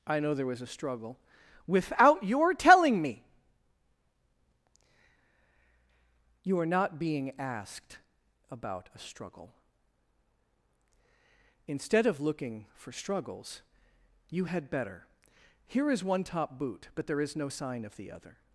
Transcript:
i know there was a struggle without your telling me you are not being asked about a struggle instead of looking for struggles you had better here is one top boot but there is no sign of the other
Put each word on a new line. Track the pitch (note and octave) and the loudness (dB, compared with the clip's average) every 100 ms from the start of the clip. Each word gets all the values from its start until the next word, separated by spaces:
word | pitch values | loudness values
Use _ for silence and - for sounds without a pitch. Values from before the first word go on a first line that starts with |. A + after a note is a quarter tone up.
| - | -2
i | D3+ | -2
know | D3 | 0
there | C#3+ C3 | -2 -4
was | B2 | -6
a | B2 | -10
struggle | - D3 B2 A2+ C3 _ - - - - | -8 -8 -6 -10 -14 _ -20 -20 -18 0
without | F#3 - - C4+ D4+ | 0 0 8 8 8
your | F#3+ C4 E4+ | 0 2 2
telling | D#4+ D4 F#4 D#4+ G3+ | 6 10 10 10 2
me | D3+ G#2 _ _ _ _ _ _ _ _ _ _ _ _ _ _ _ _ _ _ _ _ _ _ _ _ _ _ _ _ _ _ _ _ | 0 -6 _ _ _ _ _ _ _ _ _ _ _ _ _ _ _ _ _ _ _ _ _ _ _ _ _ _ _ _ _ _ _ _
you | F#3 F#3 | -2 0
are | |
not | E3 F3+ G3 D3+ | 2 2 0 -2
being | E3 D3+ C3+ - | -4 -2 -4 -6
asked | C3+ A#2 G2 - _ - _ _ _ _ _ | -6 -6 -10 -16 _ -20 _ _ _ _ _
about | A#2+ A2+ F#2 - | -12 -8 -8 -10
a | - | -20
struggle | - - G2 - F2 _ _ _ _ _ _ _ _ _ _ _ _ _ _ _ _ _ _ _ _ _ - | -20 -16 -16 -16 -20 _ _ _ _ _ _ _ _ _ _ _ _ _ _ _ _ _ _ _ _ _ -10
instead | C#3 - G#3+ A3+ | -10 0 2 2
of | C#3+ | 0
looking | D3 D3+ C3 A2 G#2 | -4 -2 -8 -10 -16
for | - - | -20 -16
struggles | - - G3 B2 F#2+ - - _ _ _ _ _ _ _ | -12 -4 -4 -4 -12 -12 -18 _ _ _ _ _ _ _
you | E3+ | -6
had | E3+ F3 C#3 | -4 -6 -6
better | C#3+ G#2 F2+ - _ _ _ - _ | -6 -6 -12 -20 _ _ _ -20 _
here | _ B3 D4 | _ -2 0
is | A#3 | 0
one | F#3+ F#3 | 0 -2
top | F#3 E3+ D3 C3 | -2 -4 -6 -4
boot | C#3 G2 - | -6 -6 -12
but | - D#3 | -10 -4
there | D3 | -4
is | C#3+ | -4
no | D3+ C#3 | -4 -8
sign | - C3+ B2 G#2+ | -6 -8 -8 -10
of | - | -12
the | F#2+ | -16
other | E2+ E2+ - _ | -16 -20 -20 _